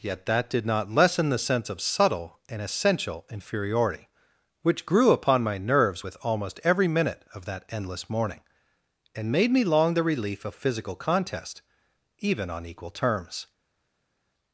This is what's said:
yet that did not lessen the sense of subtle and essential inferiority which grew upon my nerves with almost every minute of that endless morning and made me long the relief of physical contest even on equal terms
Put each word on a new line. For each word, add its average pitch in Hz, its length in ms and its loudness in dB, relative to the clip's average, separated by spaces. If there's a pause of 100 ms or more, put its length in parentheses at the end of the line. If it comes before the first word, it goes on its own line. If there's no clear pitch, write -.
yet 95 240 -6
that 117 240 0
did 117 160 -2
not 107 240 0
lessen 160 400 4
the 131 80 0
sense 120 320 -2
of 95 100 -8
subtle 95 600 0 (100)
and 110 100 -8
essential 104 720 -2
inferiority 107 800 -2 (560)
which 165 220 0
grew 220 260 6
upon 131 320 4
my 104 160 -2
nerves 104 460 2
with 92 200 -10
almost 107 400 -4
every 180 240 4
minute 160 380 -2 (100)
of 95 120 -12
that 95 220 -8
endless 92 400 -8
morning 110 320 -2 (760)
and 110 180 -4
made 214 180 2
me 254 140 4
long 160 300 4
the 165 100 2
relief 110 400 -2
of 101 100 -8
physical 110 400 -4
contest - 680 -4 (580)
even 120 300 -2
on 85 160 -8
equal 85 240 -12
terms 107 560 -2 (1080)